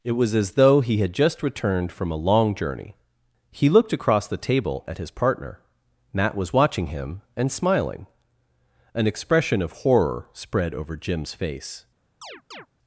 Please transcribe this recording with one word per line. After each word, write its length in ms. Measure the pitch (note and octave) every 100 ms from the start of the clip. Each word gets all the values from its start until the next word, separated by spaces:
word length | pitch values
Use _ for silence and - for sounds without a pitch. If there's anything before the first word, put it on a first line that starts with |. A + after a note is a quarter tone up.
It 100 | A#2+
was 200 | A#2+ A#2
as 180 | A2 F#2+
though 280 | - C3+ C#3+
he 160 | B2+ G#2+
had 160 | F#2
just 300 | F#2 D#3 -
returned 480 | C#3+ - G#2+ F#2 F2
from 180 | - F2
a 160 | D#2
long 300 | E2+ A2 A2
journey. 400 | G2 D#2 B1 G1+ - _ _ _ _ _
He 180 | - C#3+
looked 240 | G3+ A#3+
across 340 | D3+ - G#2+ -
the 100 | F#2
table 460 | - C3 F2 C2+ -
at 100 | D#2+
his 140 | D#2+
partner. 500 | - B2 - C#2 - _ _ _ _ _
Matt 240 | G2 G#2
was 180 | G2+ F2+
watching 340 | B2+ D3+ - D#2
him 340 | D2+ C2+ F#2+ _
and 160 | - C3+
smiling. 560 | - F3+ F#3 C#2+ G1+ G2+ _ _ _ _ _ _ _ _
An 120 | A#2 A2
expression 540 | - - D#3+ - G#2
of 100 | E2+
horror 560 | - C3+ B2 D#2 A#1+ -
spread 400 | - - G#2 E2+
over 240 | C2+ D#2 D#2+
Jim's 380 | - E2+ D2
face. 500 | - F2 C2+ - - _ _ _ _ - - _ - - _